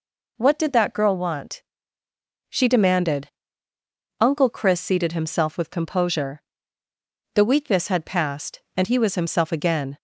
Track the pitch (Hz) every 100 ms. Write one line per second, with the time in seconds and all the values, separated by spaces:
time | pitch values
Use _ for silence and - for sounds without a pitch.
0 | _ _ _ _ 240 294 311 240 214 -
1 | 214 185 180 151 - - _ _ _ _
2 | _ _ _ _ _ - 247 240 190 185
3 | 170 143 143 _ _ _ _ _ _ _
4 | _ _ 240 277 262 - 196 180 - 180
5 | 170 165 160 - 156 - 160 175 165 180
6 | 175 165 139 147 _ _ _ _ _ _
7 | _ _ _ - 208 285 - 185 - 180
8 | - 185 151 143 - - _ - 185 247
9 | 220 185 170 - 165 156 170 160 135 139